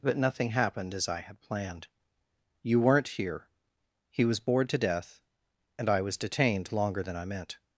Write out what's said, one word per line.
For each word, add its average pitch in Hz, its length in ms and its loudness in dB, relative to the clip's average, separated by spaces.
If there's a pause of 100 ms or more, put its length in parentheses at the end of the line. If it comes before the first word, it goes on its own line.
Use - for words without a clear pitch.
'But 131 160 0
nothing 131 340 0
happened 101 420 -2
as 95 140 -2
I 85 140 -4
had 98 200 -18
planned. 95 460 -8 (720)
You 117 180 4
weren't 131 280 6
here, 87 400 -6 (600)
he - 160 2
was 117 160 2
bored 127 280 2
to 147 80 -2
death, 92 440 -2 (560)
and 113 100 -2
I 101 140 4
was 98 160 0
detained 107 540 0
longer 104 320 0
than 90 120 -6
I 87 100 -6
meant. 95 340 -10 (180)